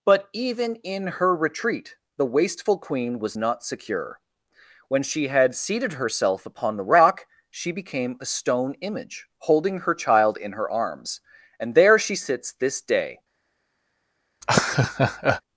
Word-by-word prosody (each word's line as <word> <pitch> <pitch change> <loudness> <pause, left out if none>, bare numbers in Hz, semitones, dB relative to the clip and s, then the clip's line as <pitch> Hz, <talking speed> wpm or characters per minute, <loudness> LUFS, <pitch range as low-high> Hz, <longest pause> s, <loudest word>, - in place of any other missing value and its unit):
But 200 0 +5
even 240 0 -3
in 195 -3 -7
her 180 +1 +2
retreat 170 - -3 0.2
the 140 - +2
wasteful 180 - +1
queen 120 -7 -5
was 110 0 -5
not 115 +2 -2
secure. - - -7 0.7
When 135 +1 +1
she 140 +1 -2
had 130 -2 +4
seated 235 +6 -2
herself - - -1
upon - - -4
the - - -6
rock, - - +6 0.2
she 175 - -6
became 125 -10 -6
a - - -13
stone 130 +3 -1
image, 225 +5 -9
holding 170 +4 +1
her 170 -1 0
child 110 -10 +4
in 105 - -10
her 105 - -5
arms. - - -5 0.4
And 120 - -7
there 220 +3 +9
she 205 - -1
sits 185 - -4
this - - -2
day. - - -1
175 Hz, 140 wpm, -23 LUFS, 130-205 Hz, 0.7 s, there